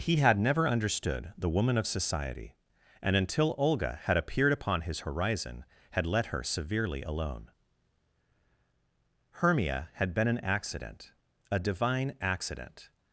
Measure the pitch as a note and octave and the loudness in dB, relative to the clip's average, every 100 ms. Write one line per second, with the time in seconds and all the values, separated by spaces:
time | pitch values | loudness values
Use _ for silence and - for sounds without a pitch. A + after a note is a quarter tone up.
0 | - E3 C3+ G2+ A#2 D3+ D#3+ A#2 G#2+ - | 2 6 6 6 4 4 2 2 0 -2
1 | - C2 A1+ - E2+ E2+ A#2+ A#2+ - G2 | -2 -2 -6 -2 2 2 4 2 0 -4
2 | - D#2 C2+ B1 G#1+ _ _ _ _ - | -2 -2 -4 -8 -12 _ _ _ _ -4
3 | - F#2+ F#2 - D#3 - C#3+ C#3 B1 A#1+ | 2 2 2 2 2 2 0 2 -2 -2
4 | - E2+ - - C#3 C#3+ - F2 D#2+ D#2+ | 2 2 2 2 2 2 0 -2 -2 -6
5 | - D2 G2 G2 B1+ A#1+ - _ _ - | -4 -2 -2 -2 -6 -12 -16 _ _ -2
6 | E2 G#2+ A2+ C#2 B1+ - D#2 A2 G#2+ C#2 | 0 0 0 -6 -4 -6 -2 -2 -2 -4
7 | B1+ D#2 D#2 A#1+ A#1 _ _ _ _ _ | -4 -4 -4 -6 -14 _ _ _ _ _
8 | _ _ _ _ _ _ _ _ _ _ | _ _ _ _ _ _ _ _ _ _
9 | _ _ _ - E3+ D#3+ D#2+ C2+ D2+ - | _ _ _ 0 2 4 2 -2 -6 -2
10 | F#2+ F2+ A#2 A#2+ F#2+ G2+ - - A#1 - | -2 2 2 0 0 -2 -4 -10 -10 -14
11 | - _ _ _ _ G2 F#2+ F#2 A#2+ C3 | -20 _ _ _ _ -2 0 0 0 0
12 | C3+ - F#2+ F#2 - - B1 - - _ | -2 -4 -4 -4 -6 -10 -12 -18 -20 _
13 | _ | _